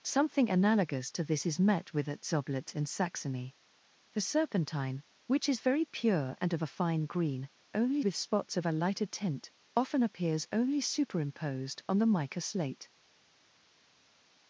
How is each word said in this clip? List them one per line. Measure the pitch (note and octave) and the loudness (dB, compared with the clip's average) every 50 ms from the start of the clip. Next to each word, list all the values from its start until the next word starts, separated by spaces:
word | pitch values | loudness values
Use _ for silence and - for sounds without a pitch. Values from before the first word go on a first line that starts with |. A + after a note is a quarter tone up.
| - | -8
Something | - - C4+ D4+ D4+ - C#4+ B3+ G3+ | 0 2 2 2 2 4 2 2 4
analogous | F#3 F3+ F#3+ G#3 A3+ G#3+ F#3 - C#3+ C3 B2+ - | 4 4 6 6 6 4 2 2 0 -4 -4 -6
to | - - D#3+ | -4 -4 0
this | D3 D#3+ D3 - | 0 0 0 0
is | E3 D3 D#3+ | -2 2 4
met | F#3 G#3 G3+ E3 - - - | 4 4 4 2 -2 -2 -2
with | D3 C#3 D3 | -2 -2 -2
at | C#3+ - - | -4 -6 -4
Zoblitz | - F3 D3+ C#3 - C3+ C3 C3 - - | -2 -2 0 0 0 -4 -4 -4 -4 -4
in | D#3 D3 | -4 -4
Saxony. | C#3 - - F#3 E3+ - - - C#3+ C3 B2+ B2 B2+ - _ _ _ _ _ _ _ _ _ _ _ _ | -4 0 -2 -2 -2 -2 -6 -6 -4 -4 -4 -6 -8 -12 _ _ _ _ _ _ _ _ _ _ _ _
The | A3 | -6
serpentine, | F#3 - - D4+ D#4+ - - F#3 D#3 - D#3+ C#3+ C3+ C3 C3 C3+ - _ _ _ _ | -4 0 0 0 0 2 0 0 0 0 -2 -4 -4 -4 -4 -6 -10 _ _ _ _
which | - B3+ C#4+ - | 0 0 0 2
is | - C4 A3 | 0 0 2
very | - C4 C4+ D4+ E4 | 2 2 2 2 0
pure | _ - - - A3+ G3 D#3 C3+ B2+ - - | _ -4 0 2 4 4 4 2 0 -2 -2
and | F#3+ E3+ F3 | -2 0 0
of | D3+ D#3+ | 0 -2
a | D3 - | -4 -2
fine | - F3+ E3+ E3 D#3+ D#3 | 0 0 2 2 0 0
green, | D3 - F3+ E3+ D3+ C3+ B2+ C3+ - _ _ _ _ - | 0 0 0 0 0 0 -2 -6 -8 _ _ _ _ -2
only | G#3 A#3 B3+ C#4 D4 | 0 0 2 0 0
with | C4 G3+ E3+ | 0 0 -2
spots | - - - A3 G3+ - - - | -2 -4 -2 -2 -2 -2 -2 -4
of | F#3 E3 | -2 0
a | F3 | 0
lighter | D#3 D#3 E3 F#3 G3+ - G#3+ | 0 0 0 0 0 -2 -4
tint, | - - - G#3 F3+ C#3 B2 - - _ _ _ _ _ | -6 -4 -4 -2 -2 -2 -4 -8 -14 _ _ _ _ _
often | A#3+ B3+ - - C#4 | -2 0 2 0 0
appears | A#3+ A3 - - F3 E3 D#3 D#3 - _ | 0 0 0 -2 0 0 0 0 -2 _
only | - A3 B3 C4 C#4+ D4 | -2 0 0 0 0 -2
superimposed | B3+ - - - C#4+ _ - F3 D3 C#3+ - - D#3+ D3 C3+ C3 C3+ C3+ - - _ | -2 -2 -2 -2 -2 _ 0 -2 -2 -2 -4 -4 -4 -4 -4 -4 -6 -8 -8 -10 _
on | - F#3 G3+ | 0 2 4
the | A3+ | 4
mica | A3+ G#3+ E3+ C#3+ C3 - F3+ | 4 4 2 0 -2 -4 -6
slate. | - - - G3 D#3 C3 C3 _ - - _ _ _ _ _ _ _ _ _ _ _ _ _ _ _ _ _ _ _ _ _ _ _ _ _ _ _ _ _ _ _ | -6 -4 -2 -2 -2 -2 -4 _ -14 -20 _ _ _ _ _ _ _ _ _ _ _ _ _ _ _ _ _ _ _ _ _ _ _ _ _ _ _ _ _ _ _